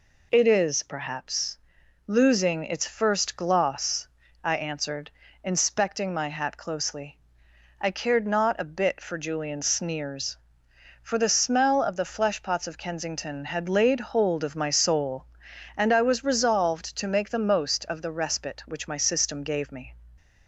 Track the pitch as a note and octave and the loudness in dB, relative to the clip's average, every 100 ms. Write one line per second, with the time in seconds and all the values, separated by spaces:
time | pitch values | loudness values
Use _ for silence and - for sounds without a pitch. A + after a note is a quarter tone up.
0 | _ _ _ A#3+ A3+ G#3 E3 C#3+ - C#3 | _ _ _ 6 6 6 4 0 -4 -8
1 | C#3 B2+ - - - - _ _ _ _ | -6 -8 -6 -6 -6 -8 _ _ _ _
2 | - G#3+ C4 A3+ F3+ E3 - E3 - - | 0 4 6 4 2 0 -4 -6 -6 0
3 | A3 G3+ - - F3 F3+ D3 C3+ - - | 0 2 -2 -4 2 4 2 0 -4 -4
4 | - _ _ _ E3 D#3+ D3+ D3 - D3+ | -8 _ _ _ -4 -2 -4 -6 -6 -6
5 | D3 _ - _ F#3+ F#3 - - G3 - | -10 _ -20 _ -4 -2 0 0 0 -2
6 | F#3+ E3+ D3+ D#3 D3 - - D#3 - D3 | -4 -2 -4 -2 -6 -6 -8 -4 -6 -6
7 | C#3+ _ _ _ _ - _ _ G3+ - | -14 _ _ _ _ -20 _ _ -4 -2
8 | A#3+ A#3+ G#3 G#3 A3 - D#3+ D#3+ F#3+ - | 0 2 2 2 2 0 -6 0 0 0
9 | - E3 D#3 D#3+ D3+ D3 - - F3 D#3+ | -10 -8 -4 -4 -4 -4 -2 -2 -2 -4
10 | C#3+ C#3 - - _ _ _ _ - - | -6 -6 -8 -8 _ _ _ _ -20 -20
11 | - A3+ A3 - - B3+ C4+ C#4 - F3+ | -4 0 2 2 2 4 4 4 2 -2
12 | F3+ - A3 G3+ - F3 - D#3 F3+ E3+ | -6 0 0 0 -4 -2 -4 -8 -8 -6
13 | E3 D#3+ D#3+ C#3+ C#3+ F3 F3 G3 A#3 C4+ | -6 -6 -8 -8 -6 -6 0 4 4 2
14 | A3 A#3 G3+ E3 D3+ D#3 D3+ C#3+ - D#3 | 0 2 2 2 -2 -2 0 2 2 2
15 | C#3+ C3 - - - - - - G#3+ A#3 | 0 -6 -12 -20 -20 -20 -12 -2 4 4
16 | B3 A#3+ C#4 A#3+ A#3+ G#3+ E3+ E3 - - | 4 2 2 2 4 4 2 0 -6 -6
17 | G3+ G3 G#3 A#3 G#3 G3 C#3+ - - D#3+ | 0 0 0 0 2 2 2 -4 -4 -6
18 | E3 D#3+ D#3 - C#3 - - D#3 - D3 | -6 -4 -2 -2 -6 -10 -12 -10 -6 -2
19 | - E3+ - C#3+ C#3+ D3 C#3+ C3 B2+ - | 0 0 -2 -2 -4 -4 -4 -10 -16 -20
20 | - - _ _ | -20 -20 _ _